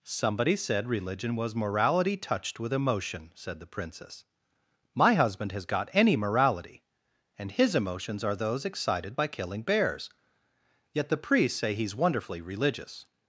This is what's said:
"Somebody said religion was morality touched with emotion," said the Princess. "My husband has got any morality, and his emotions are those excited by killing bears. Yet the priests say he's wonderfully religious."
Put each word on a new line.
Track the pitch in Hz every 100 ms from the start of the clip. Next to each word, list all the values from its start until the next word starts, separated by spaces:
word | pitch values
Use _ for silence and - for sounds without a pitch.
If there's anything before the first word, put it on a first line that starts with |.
"Somebody | - - 113 104 123
said | 202 - 104 120
religion | 113 92 95 120
was | 117 117
morality | 113 104 104 117 175 180 196
touched | - 101 - -
with | 113
emotion," | 135 135 104 - 87 80
said | - - 82
the | 82
Princess. | - 85 - - - _ _ _ _ _ _ _
"My | - 185
husband | 202 120 95 104
has | 98
got | 92 95 101
any | 190 226
morality, | 131 104 113 135 90 - - _ _ _ _ _ -
and | 101
his | - 254
emotions | 165 95 90 - 107
are | 107
those | 101 110 127
excited | 196 - - 90 92
by | 135 151
killing | - 90 101
bears. | 117 214 139 71 - _ _ _ _ _ _ _ _
Yet | 151 143
the | 151
priests | - 269 135 -
say | 110
he's | 104 107
wonderfully | 107 175 127 - 87
religious." | 85 101 143 113 - - - _